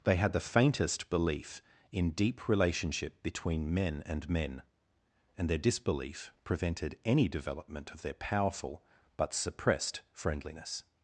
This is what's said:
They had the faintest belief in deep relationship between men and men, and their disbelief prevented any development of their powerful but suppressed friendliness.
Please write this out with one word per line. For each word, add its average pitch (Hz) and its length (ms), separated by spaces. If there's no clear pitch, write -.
They 98 120
had 92 180
the 90 80
faintest - 720
belief 82 520
in 87 200
deep 107 360
relationship 87 760
between 82 500
men 85 320
and 76 240
men, 73 320
and 85 120
their 82 80
disbelief 76 760
prevented 82 600
any 120 240
development 73 640
of - 100
their 69 120
powerful 98 680
but 76 160
suppressed - 680
friendliness. 78 680